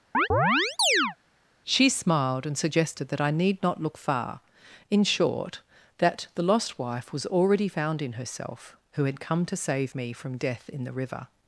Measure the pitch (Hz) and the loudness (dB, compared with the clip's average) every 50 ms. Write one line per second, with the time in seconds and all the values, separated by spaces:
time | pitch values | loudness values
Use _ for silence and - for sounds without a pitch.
0 | _ _ - - 262 - - - 147 185 247 277 381 480 605 - - 1077 - - | _ _ 2 2 2 4 2 2 4 4 4 2 2 0 -2 0 2 2 4 4
1 | - 1017 - _ _ _ _ _ _ _ _ _ _ - - - 262 269 - - | 2 0 -4 _ _ _ _ _ _ _ _ _ _ -2 2 4 4 4 4 2
2 | - 180 165 147 135 131 131 131 131 156 143 - - 156 151 165 165 - - - | 2 2 2 4 2 2 0 -2 -4 -4 -4 -2 -2 2 2 2 2 2 -4 -8
3 | 143 - 139 139 147 147 151 160 180 196 202 - - 180 - - 156 156 - - | -6 -6 -2 0 0 0 2 2 2 2 2 2 0 -2 -2 -2 -4 -6 -6 -4
4 | - - 143 123 110 - - - _ _ _ _ - - - - _ _ 208 202 | -2 -2 0 0 -2 -6 -10 -14 _ _ _ _ -20 -20 -20 -20 _ _ 4 4
5 | 208 - - - 175 147 - - - - - - _ _ _ - - _ _ - | 4 4 2 2 2 0 0 -2 -6 -8 -10 -16 _ _ _ -20 -20 _ _ 2
6 | 175 170 - - - - _ - 175 180 208 233 - - - - 127 120 120 120 | 2 2 2 0 -14 -10 _ -2 2 2 2 2 2 -4 -6 -6 -6 -4 -4 -6
7 | - - - 139 - - 190 175 180 196 202 202 208 185 - 165 151 156 160 147 | -8 -8 -8 -6 -4 0 2 2 4 4 4 2 2 -2 -2 -2 -2 -2 -2 -2
8 | 156 123 113 117 123 - - - - - - - - - - _ _ _ _ 151 | -4 -6 -6 -8 -8 -10 -8 -8 -8 -8 -10 -12 -16 -20 -20 _ _ _ _ 0
9 | 143 135 135 131 - - 165 170 175 - 196 175 - - 139 135 135 127 - 135 | 0 0 0 -4 -4 -2 0 0 0 -2 -4 -6 -2 -2 -2 -2 -2 -4 -4 -6
10 | 123 120 117 - - 135 127 123 - 131 123 - - - - 143 123 127 123 131 | -6 -6 -8 -8 -8 -8 -6 -2 -2 -2 -4 -4 -10 -12 -8 -8 -8 -6 -4 -6
11 | 131 127 - - 123 _ _ _ _ | -6 -6 -8 -10 -12 _ _ _ _